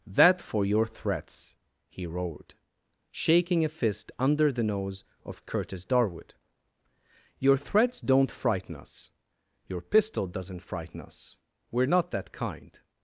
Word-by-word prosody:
"That 175 - +6
for 105 -9 -1
your 105 +3 +3
threats!" 110 0 -4 0.3
he 90 - -7
roared, 85 -2 -6 0.6
shaking 170 0 +3
a 155 - +1
fist 115 -10 -2
under 150 +3 +4
the 120 -3 -1
nose 95 -2 -2 0.2
of - - -11
Curtis 95 -1 -4
Darwood. 115 -7 0 1.0
"Your 135 0 +6
threats 220 - +2
don't 135 0 +4
frighten 105 -7 -1
us. - - -8 0.6
Your 90 -2 -5
pistol 215 - +2
doesn't 90 0 -7
frighten - - -7
us. - - -9 0.4
We're 125 +2 +3
not 175 +4 +2
that - - -4
kind." - - -7
120 Hz, 135 wpm, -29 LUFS, 95-155 Hz, 1.0 s, That